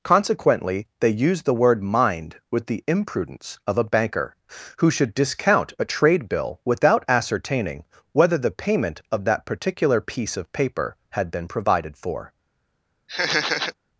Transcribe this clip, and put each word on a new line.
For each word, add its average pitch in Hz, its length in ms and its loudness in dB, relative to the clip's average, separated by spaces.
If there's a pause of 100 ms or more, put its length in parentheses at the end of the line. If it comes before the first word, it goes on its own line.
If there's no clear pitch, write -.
Consequently 123 840 2 (120)
they 117 120 4
use 151 320 0
the 135 100 2
word 120 300 4
"mind" 98 540 0 (120)
with 117 160 -2
the 113 220 -4
imprudence 117 800 -4
of 101 100 0
a 117 60 2
banker 110 520 0 (420)
who 165 120 4
should 135 240 0
discount 139 640 0
a 120 80 -2
trade 156 420 2
bill 73 380 -4
without 147 420 2
ascertaining 110 760 -2 (280)
whether 165 280 4
the 123 100 0
payment 123 600 -2
of 101 140 -2
that 107 200 0
particular 131 560 0
piece - 380 -8
of 87 160 -10
paper 101 420 -4 (140)
had 92 200 -4
been 85 180 -8
provided 90 500 -2
for. 73 340 -8 (1700)